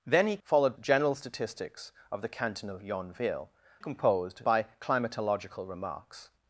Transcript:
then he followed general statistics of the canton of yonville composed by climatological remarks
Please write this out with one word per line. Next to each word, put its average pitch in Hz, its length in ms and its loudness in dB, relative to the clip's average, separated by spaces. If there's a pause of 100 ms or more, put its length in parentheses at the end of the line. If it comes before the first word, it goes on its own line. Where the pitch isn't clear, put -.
then 165 220 6
he 208 160 0
followed 139 380 4
general 139 340 4
statistics - 800 -8 (180)
of 101 120 -6
the 110 60 -6
canton 104 420 -4
of 95 120 -10
yonville 92 680 -4 (260)
composed 98 680 0
by 113 220 4 (140)
climatological 104 880 -2
remarks 90 640 -10 (200)